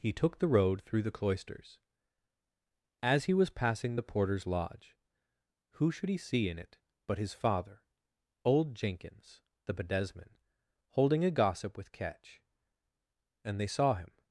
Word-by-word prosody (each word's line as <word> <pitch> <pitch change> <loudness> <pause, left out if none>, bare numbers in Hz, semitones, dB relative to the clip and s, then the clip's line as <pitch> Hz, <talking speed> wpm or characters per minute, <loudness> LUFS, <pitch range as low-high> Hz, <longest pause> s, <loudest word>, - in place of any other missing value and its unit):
He 110 -3 -1
took 165 +1 +1
the 180 - +3
road 95 - +5
through 110 +1 -1
the 110 - -2
cloisters. 100 -2 -4 1.2
As 135 +3 +4
he 185 - +3
was 190 -2 +5
passing 120 0 -1
the 120 - 0
porter's 100 -3 -1
lodge, 90 -2 -5 0.7
who 155 +2 +2
should 195 +5 -6
he 195 - +1
see 120 - 0
in 85 - -6
it 85 - -15 0.3
but 100 -1 -3
his 100 -2 -3
father, 100 -2 -1 0.6
old 140 +1 +4
Jenkins, 105 -4 -7 0.2
the - - -3
bedesman, 95 +1 -4 0.5
holding 155 +6 +4
a 185 - +4
gossip 105 - +1
with - - -13
Ketch; - - -10 1.0
and 105 -1 -5
they 105 - -1
saw 135 +6 +3
him. 90 -3 -12
110 Hz, 150 wpm, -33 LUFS, 95-140 Hz, 1.2 s, road